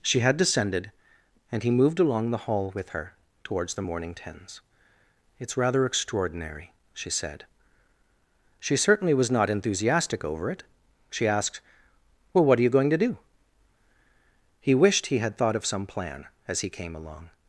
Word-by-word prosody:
She 130 - +3
had 130 +2 +4
descended 105 - +1 0.6
and 115 -2 -4
he 120 - +1
moved 140 +8 +4
along 120 -9 +2
the 120 - -4
hall 100 -4 -2
with 95 -2 -8
her - - -8 0.3
towards 90 +1 -4
the 100 - -6
morning 85 -1 -7
tens. - - -16 0.8
"It's 130 - -8
rather 130 +1 +2
extraordinary," 85 - -3 0.2
she - - -9
said. - - -4 1.2
She 140 - 0
certainly 190 0 +4
was 130 -3 +3
not 105 -5 +2
enthusiastic 110 - 0
over 80 +1 -5
it. - - -9 0.5
She 115 - -1
asked, 105 -1 -1 0.7
"Well, 175 -4 +5
what 130 -3 +7
are - - +4
you 125 - +5
going 135 +2 +4
to 160 +7 +3
do?" 240 - -2 1.4
He 135 - +4
wished 195 +9 +5
he 130 - +1
had 110 -2 -3
thought 115 -2 +1
of 110 - -4
some 100 -1 -2
plan - - -10 0.2
as - - -2
he - - -6
came 85 -2 -11
along. 80 +1 -16
115 Hz, 165 wpm, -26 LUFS, 95-135 Hz, 1.4 s, what